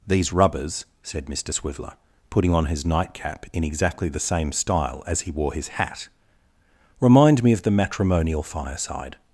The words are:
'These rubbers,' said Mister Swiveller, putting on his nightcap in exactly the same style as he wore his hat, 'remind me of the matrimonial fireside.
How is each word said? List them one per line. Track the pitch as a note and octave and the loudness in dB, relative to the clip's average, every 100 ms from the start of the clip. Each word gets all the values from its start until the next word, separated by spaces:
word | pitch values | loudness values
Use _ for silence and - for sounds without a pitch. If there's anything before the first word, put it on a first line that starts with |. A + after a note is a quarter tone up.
| - | 0
'These | F#2+ F2 | 0 2
rubbers,' | F2+ F#2+ C#2 D2+ - - _ | 2 2 2 -8 -10 -14 _
said | - D#2 C#2+ | -12 -10 -8
Mister | C#2+ - | -10 -8
Swiveller, | - D#2 C2+ - - _ _ _ | -8 -8 -8 -14 -16 _ _ _
putting | A2 F2+ | 0 4
on | E2 D#2 | 2 2
his | D#2 E2 | -2 0
nightcap | D#2+ - - D#2 D#2+ - | 0 -2 -8 -10 -10 -8
in | F2+ | -4
exactly | D#2 D#2 F2+ - E2+ | -4 0 -2 -2 -6
the | D2 | -4
same | - F2 D2+ | -2 -2 -2
style | - - F2 C2+ B1+ - | -4 -2 0 -2 -6 -6
as | D#2+ | -6
he | - | -4
wore | D2+ D2 | -4 -4
his | D#2 - | -4 -8
hat, | - - - - _ _ _ _ _ _ _ _ _ | -6 -6 -6 -18 _ _ _ _ _ _ _ _ _
'remind | B2+ B2+ D3+ C#3+ | 8 8 8 6
me | A#2+ | 4
of | A2 | 4
the | G#2+ G2+ | 2 2
matrimonial | F#2 - F#2+ F2 D#2+ D#2 | 0 0 2 2 2 -2
fireside. | - D#2 C2+ - - C2 C2 - _ | -6 -8 -10 -10 -8 -10 -10 -16 _